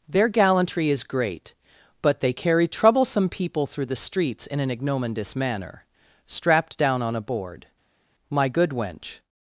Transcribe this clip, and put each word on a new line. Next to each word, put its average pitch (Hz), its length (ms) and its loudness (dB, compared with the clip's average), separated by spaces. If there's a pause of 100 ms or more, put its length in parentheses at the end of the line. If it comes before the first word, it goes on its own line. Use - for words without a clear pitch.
Their 196 200 2
gallantry 185 600 2
is 139 140 0
great, 113 500 -4 (480)
but 147 200 2
they 127 120 0
carry 170 380 2
troublesome 226 600 4
people 156 380 -4
through 139 200 -6
the 127 100 -4
streets - 500 -4
in 143 140 -4
an 135 100 -2
ignominious 123 680 -4
manner, 120 500 -6 (420)
strapped - 500 0
down 131 240 2
on 117 140 -2
a 113 60 -2
board, 95 440 -8 (640)
my 139 200 0
good 165 220 2
wench." 104 480 -8 (240)